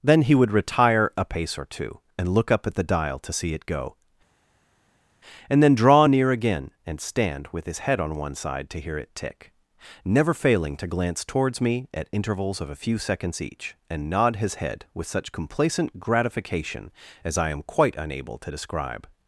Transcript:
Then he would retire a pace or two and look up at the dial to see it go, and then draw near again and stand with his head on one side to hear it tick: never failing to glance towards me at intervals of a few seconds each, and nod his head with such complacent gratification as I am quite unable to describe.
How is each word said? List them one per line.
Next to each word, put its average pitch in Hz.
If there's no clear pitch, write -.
Then 151
he 139
would 123
retire 110
a 95
pace -
or 69
two -
and 90
look 110
up 110
at -
the 98
dial 78
to -
see 82
it -
go, 69
and 143
then 147
draw 135
near 131
again 101
and 78
stand 73
with 82
his 87
head 135
on 78
one 73
side 69
to 82
hear 76
it -
tick: -
never 147
failing 85
to 95
glance 87
towards 131
me 123
at -
intervals 98
of 73
a 73
few 113
seconds 92
each, -
and 76
nod 107
his 104
head 64
with 85
such -
complacent 147
gratification 113
as 80
I 80
am 73
quite -
unable 67
to -
describe. 71